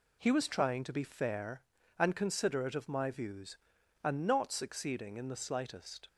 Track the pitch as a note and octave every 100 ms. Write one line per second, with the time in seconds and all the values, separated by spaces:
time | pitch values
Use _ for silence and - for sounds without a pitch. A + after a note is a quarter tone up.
0 | _ _ A#3 C#4+ - - C3+ B2+ C3 C#3
1 | C#3 - B2 G#2 G#2 C3 _ _ _ -
2 | E3+ F3+ G3+ - G3 C3+ B2+ C#3+ C3+ C#3
3 | C3+ C3 A2 G2 F#2+ - _ _ _ _
4 | D#3 C#3+ F3 C4+ - - C3 - D3 A#2+
5 | G#2 G#2+ C3 B2+ - B2+ B2+ F#2+ - -
6 | -